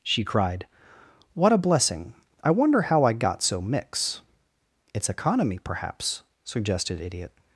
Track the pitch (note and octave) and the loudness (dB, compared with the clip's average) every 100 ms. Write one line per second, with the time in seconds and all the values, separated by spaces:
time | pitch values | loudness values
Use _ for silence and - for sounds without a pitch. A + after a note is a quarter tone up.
0 | - - G#2 A2 F#2+ F2+ - _ _ - | -2 -4 0 0 0 -4 -12 _ _ -20
1 | - _ _ - G3 A3 F3+ D#3 - E2 | -20 _ _ 2 4 4 4 2 2 -2
2 | F2 - _ _ - F#3 D4+ C4+ E3+ D#3+ | -10 -16 _ _ 2 4 4 4 4 4
3 | B2+ A2+ A2 F2 - F#2+ F#2+ C3+ - - | 4 4 -2 0 -4 -2 -2 -4 -4 -6
4 | - - _ _ _ _ _ _ _ A2 | -6 -6 _ _ _ _ _ _ _ -6
5 | - G2 D#3+ B3 C3+ F2+ - F2+ - - | -4 -2 0 0 0 -4 -8 -8 -8 -6
6 | - - _ _ - B2 G#2 F2+ - F2 | -8 -8 _ _ -8 -4 -2 -2 -4 -6
7 | F2 F2+ E2+ _ _ | -8 -10 -14 _ _